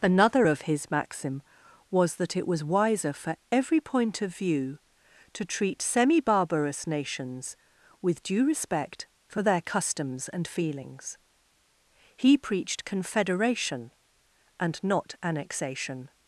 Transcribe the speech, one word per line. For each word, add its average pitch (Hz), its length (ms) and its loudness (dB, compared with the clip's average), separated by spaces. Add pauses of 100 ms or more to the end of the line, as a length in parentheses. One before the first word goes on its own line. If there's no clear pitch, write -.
Another 208 460 6
of - 160 4
his - 280 -2
maxim 139 540 -4 (480)
was 180 240 4
that 180 220 -4
it 180 100 -2
was 160 160 -2
wiser 196 480 2
for - 240 -6 (160)
every 269 300 2
point 240 400 0
of 190 140 -4
view 147 440 -2 (540)
to - 100 -8
treat - 380 -2
semi 269 400 4
barbarous 165 680 0
nations 131 720 -6 (440)
with 175 220 -2
due 208 220 2
respect - 640 -2 (200)
for 214 160 -4
their 190 180 4
customs 135 680 -4
and 175 180 -4
feelings. 135 720 -6 (960)
He 269 220 6
preached - 480 -4
Confederation 185 1040 -2 (680)
and 165 240 -2
not 190 380 0
Annexation. 139 880 -6 (180)